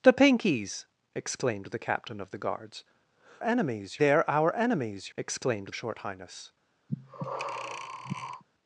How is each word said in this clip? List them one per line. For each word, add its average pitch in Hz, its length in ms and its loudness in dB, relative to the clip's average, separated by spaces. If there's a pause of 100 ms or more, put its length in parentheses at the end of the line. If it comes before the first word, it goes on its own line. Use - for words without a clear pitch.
"The 254 100 12
Pinkies!" 220 720 4 (260)
exclaimed 113 540 -4
the 104 100 -8
Captain 110 420 -4
of 95 120 -10
the 107 80 -10
Guards; 104 440 -6 (600)
"enemies, 135 560 -2
they're 147 340 6
our 156 240 2
enemies, 135 600 -2
exclaimed 110 560 -4
Short - 280 -8
Highness." 95 500 -12 (2250)